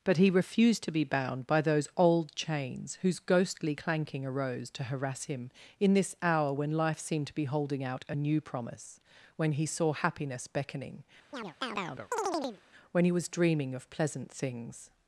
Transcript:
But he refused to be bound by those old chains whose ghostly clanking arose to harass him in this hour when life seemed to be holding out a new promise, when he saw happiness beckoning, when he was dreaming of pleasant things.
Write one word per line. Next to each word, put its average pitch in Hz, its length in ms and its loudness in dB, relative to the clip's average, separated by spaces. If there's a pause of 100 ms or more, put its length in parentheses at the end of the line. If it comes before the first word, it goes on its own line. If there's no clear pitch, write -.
But 185 140 4
he 190 140 8
refused 202 520 4
to - 80 -6
be 156 120 2
bound 131 420 -2
by 156 160 4
those 151 340 2
old 170 380 4
chains 135 680 -6
whose 185 160 2
ghostly 180 560 2
clanking 147 520 -4
arose 127 460 -4
to - 140 -8
harass 131 400 -6
him 127 260 -8 (300)
in 196 120 6
this 196 300 2
hour 156 300 2
when 147 180 0
life 160 280 2
seemed 151 280 -4
to - 80 -16
be 151 100 -2
holding 143 380 -2
out 127 240 -6
a 143 100 -6
new 147 260 0
promise, - 600 -10 (360)
when 156 160 0
he 151 120 0
saw 156 300 0
happiness 139 520 -4
beckoning, - 560 -8 (1900)
when 175 140 4
he 175 60 4
was 175 180 -2
dreaming 156 440 0
of 127 160 -12
pleasant 143 420 -4
things. 127 600 -8 (160)